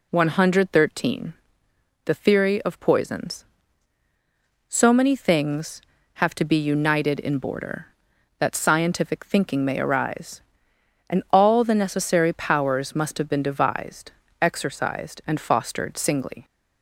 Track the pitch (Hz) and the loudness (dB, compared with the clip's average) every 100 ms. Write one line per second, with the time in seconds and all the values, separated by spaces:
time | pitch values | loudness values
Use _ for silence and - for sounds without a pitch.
0 | _ 175 160 175 185 185 190 - 156 - | _ 0 2 4 4 4 4 4 2 0
1 | 131 - 170 - _ _ _ _ _ _ | -4 -4 -10 -14 _ _ _ _ _ _
2 | - 151 - 202 196 202 185 - - 135 | -6 0 4 4 2 0 -4 -2 2 2
3 | - 95 - - _ _ _ _ _ _ | 0 -8 -10 -14 _ _ _ _ _ _
4 | _ _ _ _ _ _ _ - 233 240 | _ _ _ _ _ _ _ 2 4 4
5 | 269 269 - 160 147 147 156 - _ _ | 2 0 0 0 0 -6 -8 -16 _ _
6 | _ - 170 - 156 160 147 147 151 151 | _ -4 -4 -2 0 0 2 0 2 2
7 | 147 143 - 139 - - - - - _ | 2 -2 -2 -4 -4 -8 -10 -12 -14 _
8 | _ _ _ _ 151 - - 160 170 170 | _ _ _ _ -4 0 0 2 0 -2
9 | 160 - - 202 185 139 135 131 139 135 | -4 -6 0 0 0 -2 -2 -2 -2 -2
10 | 127 - - - _ _ _ _ _ _ | -2 -8 -14 -20 _ _ _ _ _ _
11 | _ 185 - 190 208 233 233 214 190 190 | _ -4 2 4 6 4 2 0 0 -4
12 | - 175 165 170 - 151 139 131 139 156 | 0 2 2 -2 -2 0 0 -2 -4 -6
13 | 151 - 151 143 139 139 135 - - - | -6 -6 -4 -2 -2 0 -2 -2 -12 -16
14 | - _ _ _ 170 - 143 - - - | -20 _ _ _ -2 0 -8 -6 -6 -6
15 | 160 - - 156 - 120 - - - - | -12 -12 -6 -6 0 0 0 -8 -8 -4
16 | - 143 - - - _ _ _ | -4 -4 -6 -14 -20 _ _ _